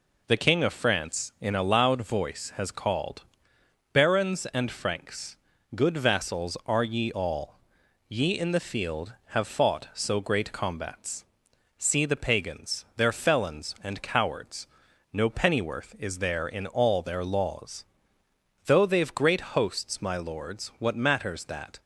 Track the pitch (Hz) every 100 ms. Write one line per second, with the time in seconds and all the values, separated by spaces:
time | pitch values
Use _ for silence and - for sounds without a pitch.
0 | _ _ - 117 - 170 123 - 123 95
1 | 78 - - _ 104 98 95 110 127 131
2 | 110 110 80 - - - 95 - 107 87
3 | 80 - _ _ _ _ _ _ _ 139
4 | 156 190 190 185 - 127 120 - 92 82
5 | - - - - _ _ _ 104 151 160
6 | 127 95 - 87 87 - - 110 117 113
7 | 113 101 90 76 - _ _ _ _ _
8 | _ 107 156 - 170 175 - 120 87 78
9 | 90 - _ 117 104 - 123 76 - -
10 | - 104 101 104 107 - 98 82 80 -
11 | - - _ _ _ _ _ _ - 147
12 | 147 147 - 113 85 73 85 - - -
13 | 117 - - 147 92 76 - - 98 101
14 | - 123 98 - - - - _ _ _
15 | _ 98 113 - 175 147 80 67 - -
16 | 101 90 92 85 80 98 95 - 120 95
17 | 85 90 90 98 90 - - - - _
18 | _ _ _ _ _ _ - 151 202 185
19 | 151 - 147 180 - 151 101 - - -
20 | 98 90 82 80 76 101 - _ 113 113
21 | 135 135 104 82 - 73 - -